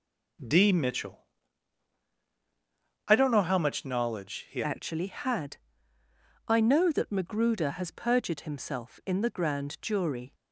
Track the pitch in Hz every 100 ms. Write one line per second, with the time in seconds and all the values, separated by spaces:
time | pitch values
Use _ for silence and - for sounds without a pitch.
0 | _ _ _ _ 120 156 208 180 127 -
1 | 98 - _ _ _ _ _ _ _ _
2 | _ _ _ _ _ _ _ _ _ _
3 | - 220 262 226 170 185 156 - 135 123
4 | 120 107 98 - - 131 147 - - 160
5 | 185 - 262 220 143 - _ _ _ _
6 | _ _ _ _ - 226 220 294 359 247
7 | 196 196 180 208 233 220 175 175 180 -
8 | 233 247 240 165 - 143 - 131 113 -
9 | - 185 226 - 165 143 143 - - 208
10 | 170 123 123 _ _